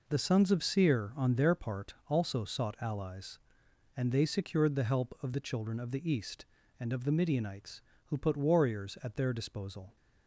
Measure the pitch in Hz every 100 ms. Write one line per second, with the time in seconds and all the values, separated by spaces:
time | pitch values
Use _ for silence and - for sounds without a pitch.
0 | _ 147 - 190 190 190 - 196 180 123
1 | 104 143 127 123 147 175 - 98 101 -
2 | - 151 170 127 101 - 113 - 117 104
3 | 92 92 - - _ _ _ _ _ -
4 | 123 131 156 - - 156 151 139 117 131
5 | 123 - 127 127 - 120 110 113 120 135
6 | 170 123 - - - _ _ _ 117 127
7 | 131 156 175 131 107 98 - - _ _
8 | _ 143 156 147 143 170 131 107 98 -
9 | 123 123 131 117 - 110 98 98 95 _
10 | _ _